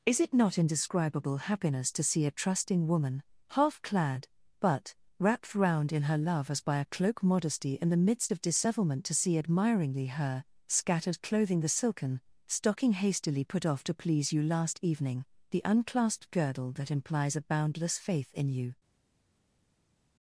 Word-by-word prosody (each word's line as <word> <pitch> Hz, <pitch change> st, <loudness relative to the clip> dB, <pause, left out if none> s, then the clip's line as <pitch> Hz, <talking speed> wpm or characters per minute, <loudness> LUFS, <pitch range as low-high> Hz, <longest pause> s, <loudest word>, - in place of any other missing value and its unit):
Is 240 Hz, +2 st, +4 dB
it 335 Hz, -4 st, +1 dB
not 220 Hz, -7 st, +4 dB
indescribable 155 Hz, -3 st, +1 dB
happiness 145 Hz, -6 st, -1 dB
to -, -, -3 dB
see 155 Hz, 0 st, +3 dB
a 145 Hz, -, 0 dB
trusting 190 Hz, 0 st, 0 dB
woman, 140 Hz, -6 st, 0 dB, 0.3 s
half 290 Hz, +2 st, +2 dB
clad, 145 Hz, -10 st, -1 dB, 0.3 s
but -, -, 0 dB, 0.2 s
wrapped 215 Hz, +6 st, +1 dB
round 165 Hz, -7 st, +2 dB
in 155 Hz, -, +1 dB
her 155 Hz, +2 st, +1 dB
love 155 Hz, -2 st, -1 dB
as 145 Hz, -2 st, 0 dB
by 145 Hz, -1 st, -1 dB
a 140 Hz, -, -2 dB
cloak 190 Hz, +9 st, -1 dB
modesty 165 Hz, -7 st, +1 dB
in 170 Hz, +4 st, 0 dB
the 175 Hz, 0 st, +4 dB
midst 225 Hz, +2 st, +2 dB
of 210 Hz, -, -2 dB
dishevelment 175 Hz, -, +1 dB
to 165 Hz, -, -2 dB
see 170 Hz, +2 st, +3 dB
admiringly 165 Hz, -, +1 dB
her 130 Hz, 0 st, -4 dB, 0.2 s
scattered 175 Hz, -2 st, +1 dB
clothing, 215 Hz, -5 st, +1 dB
the 160 Hz, -, -1 dB
silken 140 Hz, -, 0 dB, 0.3 s
stocking 220 Hz, +3 st, +2 dB
hastily 180 Hz, -8 st, 0 dB
put 175 Hz, +6 st, -4 dB
off 145 Hz, -5 st, 0 dB
to 175 Hz, -, -2 dB
please 150 Hz, -4 st, 0 dB
you 150 Hz, -1 st, +2 dB
last 165 Hz, +1 st, 0 dB
evening, 140 Hz, -6 st, -2 dB, 0.2 s
the 180 Hz, -1 st, -2 dB
unclasped 230 Hz, +2 st, +1 dB
girdle 135 Hz, -8 st, -2 dB
that 140 Hz, +2 st, -7 dB
implies 145 Hz, +1 st, -1 dB
a 155 Hz, -, -2 dB
boundless 155 Hz, +2 st, -1 dB
faith 155 Hz, -10 st, -3 dB
in 140 Hz, -1 st, -1 dB
you. 125 Hz, -1 st, -4 dB
160 Hz, 160 wpm, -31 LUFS, 145-190 Hz, 0.3 s, Is